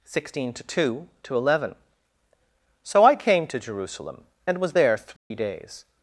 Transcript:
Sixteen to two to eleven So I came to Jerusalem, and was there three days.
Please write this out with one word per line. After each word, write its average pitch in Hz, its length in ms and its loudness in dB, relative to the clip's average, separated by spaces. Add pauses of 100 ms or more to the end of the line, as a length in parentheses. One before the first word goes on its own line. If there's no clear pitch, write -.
Sixteen 135 480 -6
to - 100 -16
two 151 460 -2 (140)
to 131 140 -4
eleven 135 380 0 (1040)
So - 220 4
I 277 120 8
came 185 320 2
to 127 120 -6
Jerusalem, 98 680 -10 (220)
and 180 100 -2
was 180 160 -4
there 139 260 4
three - 380 -16
days. 101 480 -8 (200)